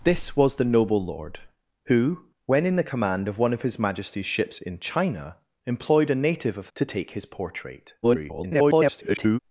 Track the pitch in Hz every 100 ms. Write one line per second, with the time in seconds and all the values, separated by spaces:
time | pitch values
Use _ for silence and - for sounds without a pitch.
0 | 170 175 - - 139 - 123 117 104 107
1 | 87 78 78 - - _ _ _ - 120
2 | 127 180 _ _ - 135 180 180 165 131
3 | 104 92 98 101 120 120 127 - 104 98
4 | 98 101 95 - - - - 90 - 160
5 | 185 95 73 - _ _ - 120 - 156
6 | 147 131 147 170 117 98 92 - 139 101
7 | 85 104 - - 87 - 65 65 - _
8 | 117 120 73 78 92 147 147 160 147 -
9 | - 202 110 113 _